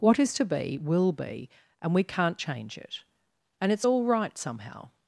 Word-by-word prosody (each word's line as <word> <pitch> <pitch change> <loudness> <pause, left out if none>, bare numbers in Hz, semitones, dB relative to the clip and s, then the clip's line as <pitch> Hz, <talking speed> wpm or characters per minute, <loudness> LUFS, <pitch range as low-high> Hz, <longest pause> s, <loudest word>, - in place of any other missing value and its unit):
"What 225 +3 +7
is 275 -3 +4
to 275 - +1
be, 140 -5 -3
will 175 +5 +3
be 135 -5 -9 0.3
and 165 +1 -1
we 185 +1 +5
can't 175 -3 0
change 115 -8 -7
it. - - -11 0.6
And 195 +2 +3
it's 215 +4 +1
all 250 0 +4
right 225 -5 +1
somehow." 115 -3 -10
180 Hz, 190 wpm, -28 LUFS, 145-220 Hz, 0.6 s, What